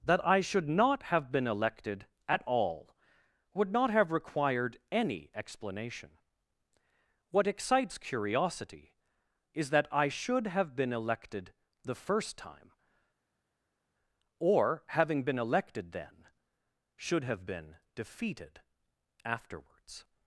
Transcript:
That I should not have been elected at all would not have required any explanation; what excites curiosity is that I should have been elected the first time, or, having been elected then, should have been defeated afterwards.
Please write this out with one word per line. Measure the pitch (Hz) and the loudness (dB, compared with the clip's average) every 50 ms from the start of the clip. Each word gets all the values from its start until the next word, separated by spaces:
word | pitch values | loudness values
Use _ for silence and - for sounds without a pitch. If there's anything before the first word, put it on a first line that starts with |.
| - | 4
That | - 175 190 - | 2 2 2 4
I | 165 190 196 | 4 4 4
should | 185 - - 196 165 | 2 2 0 0 0
not | 147 151 185 233 269 277 - - | 2 4 4 4 4 4 0 0
have | - 175 165 139 123 | 0 0 0 0 0
been | 135 135 127 | 0 0 2
elected | 120 107 101 110 110 - - - 110 101 98 - _ _ _ _ | 2 0 2 0 0 -2 -2 -6 -6 -6 -6 -10 _ _ _ _
at | - - 190 - | -2 -2 0 0
all | - 123 120 104 87 82 76 - - _ _ _ _ _ _ _ _ _ _ _ _ _ | 0 2 2 2 0 -2 -6 -12 -20 _ _ _ _ _ _ _ _ _ _ _ _ _
would | 180 208 190 | -2 -2 0
not | 196 240 262 247 | 2 0 2 4
have | 214 220 202 160 | 6 4 4 4
required | 165 156 - - - 151 143 139 127 123 123 123 120 - _ _ | 2 -2 -2 -2 -2 0 2 2 2 2 0 -2 -4 -10 _ _
any | - 220 214 160 107 80 76 - - | -2 0 0 0 -4 -6 -8 -10 -10
explanation; | 107 107 - - - 110 101 95 104 113 120 110 - - 76 80 _ _ _ _ _ _ _ _ _ _ _ _ _ _ _ _ _ _ _ _ _ _ _ | -10 -10 -10 -12 -10 -8 -8 -6 -6 -8 -8 -10 -12 -14 -16 -20 _ _ _ _ _ _ _ _ _ _ _ _ _ _ _ _ _ _ _ _ _ _ _
what | - 196 202 | 2 2 2
excites | 202 196 - - - 254 262 262 190 - - | 2 -2 -4 0 2 2 2 2 0 -8 -12
curiosity | - - 135 117 104 101 107 131 175 175 - - - - - 73 73 _ _ _ _ _ _ _ _ _ _ _ _ _ _ | -8 -4 -4 -2 0 2 2 2 2 0 -2 -6 -12 -12 -12 -20 -20 _ _ _ _ _ _ _ _ _ _ _ _ _ _
is | 156 156 131 | -6 -2 4
that | 151 147 147 - | 4 2 4 4
I | - 143 147 | 2 2 2
should | 143 - - - - 247 254 226 | 2 0 -4 -2 0 0 0 0
have | 208 165 196 190 151 127 | 0 0 0 0 0 0
been | 123 131 123 | -2 -2 0
elected | 123 117 113 113 113 - - - - 101 92 - _ _ _ _ _ _ _ | 0 -2 0 0 -2 -2 -4 -10 -10 -10 -10 -10 _ _ _ _ _ _ _
the | 117 123 | -10 -10
first | - - - 196 214 - - - | -8 -2 -2 -2 0 -2 -4 -12
time, | - - 82 73 71 - - _ _ _ _ _ _ _ _ _ _ _ _ _ _ _ _ _ _ _ _ _ _ _ _ _ _ _ _ _ _ _ _ _ _ | -12 -14 -16 -16 -18 -20 -20 _ _ _ _ _ _ _ _ _ _ _ _ _ _ _ _ _ _ _ _ _ _ _ _ _ _ _ _ _ _ _ _ _ _
or, | 170 175 208 156 104 117 160 156 _ - | 2 4 6 6 4 4 2 -2 _ -2
having | - 156 160 151 160 143 | 2 2 2 2 2 0
been | 127 143 131 123 | 0 0 0 0
elected | 117 113 139 190 - - - 113 87 87 | 0 2 0 0 0 -2 -10 -10 -10 -8
then, | 85 90 76 - - - - - _ _ _ _ _ _ _ _ _ _ _ _ _ _ | -10 -12 -12 -12 -18 -20 -20 -20 _ _ _ _ _ _ _ _ _ _ _ _ _ _
should | - - 175 165 127 | -4 -2 0 0 0
have | 127 120 92 92 | -2 -6 -6 -6
been | 95 92 85 78 78 82 - _ _ _ | -8 -8 -8 -10 -14 -20 -20 _ _ _
defeated | - 110 - - - 233 220 175 - 85 - _ - _ _ _ _ _ _ _ _ _ _ _ _ _ | -10 -10 -10 -8 -8 -8 -8 -6 -8 -14 -18 _ -20 _ _ _ _ _ _ _ _ _ _ _ _ _
afterwards. | 117 117 113 - _ - 78 67 _ _ _ _ - - - - _ _ _ _ | -4 -4 -4 -4 _ -12 -12 -12 _ _ _ _ -18 -18 -18 -18 _ _ _ _